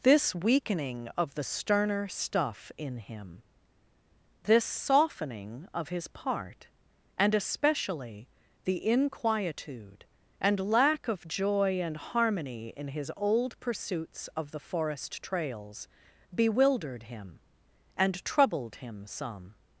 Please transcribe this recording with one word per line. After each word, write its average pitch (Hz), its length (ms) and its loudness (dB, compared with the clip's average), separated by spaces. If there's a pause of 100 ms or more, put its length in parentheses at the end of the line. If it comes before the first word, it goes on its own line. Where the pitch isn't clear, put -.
This 285 300 6
weakening 160 760 0
of 160 260 -2
the 147 80 -2
sterner 202 640 0
stuff - 680 -2
in 131 220 -6
him; 104 460 -10 (1000)
this 226 220 6
softening 139 1080 0
of 160 140 -4
his 175 180 -4
part, - 640 -6 (500)
and 196 160 4
especially 151 920 -2 (360)
the 190 200 0
inquietude, 208 1200 -2 (340)
and 202 200 4
lack 240 480 4
of 196 200 -4
joy 196 520 2
and 165 180 -2
harmony 147 720 0
in 143 180 -8
his 143 280 -4
old 226 440 0
pursuits - 680 -6
of 147 200 -6
the 147 100 -8
forest 156 640 -4
trails 117 640 -6 (460)
bewildered 214 720 2
him, 104 360 -10 (560)
and 185 300 0
troubled 165 520 2
him 107 280 -8
some. 104 480 -8 (260)